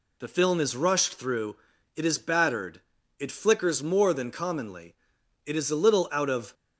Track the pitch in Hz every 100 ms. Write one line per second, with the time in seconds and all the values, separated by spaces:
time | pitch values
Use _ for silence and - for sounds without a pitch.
0 | _ _ 120 - 185 175 139 120 175 185
1 | - - 123 120 107 - _ _ _ -
2 | 160 156 - 165 160 117 92 - _ _
3 | _ _ 139 - 208 220 180 143 151 190
4 | 202 139 120 127 175 160 110 90 85 _
5 | _ _ _ _ - 156 147 151 208 208
6 | 170 147 143 127 110 - _